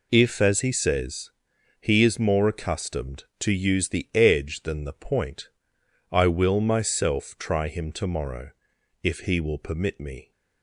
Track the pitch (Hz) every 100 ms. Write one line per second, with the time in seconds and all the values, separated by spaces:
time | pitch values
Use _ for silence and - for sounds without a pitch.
0 | _ 117 120 - 101 101 127 - 85 69
1 | 64 - - _ _ _ _ _ - 107
2 | 117 - 107 101 104 - - 78 - 71
3 | 64 67 _ _ - 95 95 95 90 90
4 | - - 113 76 71 - - 78 71 -
5 | - 135 69 69 - _ _ _ _ _
6 | _ 90 92 85 92 101 107 113 107 -
7 | 85 69 - - - 82 78 85 80 -
8 | 92 82 71 62 62 _ _ _ _ _
9 | 87 78 - 87 76 73 - 82 95 -
10 | 73 65 - _ _ _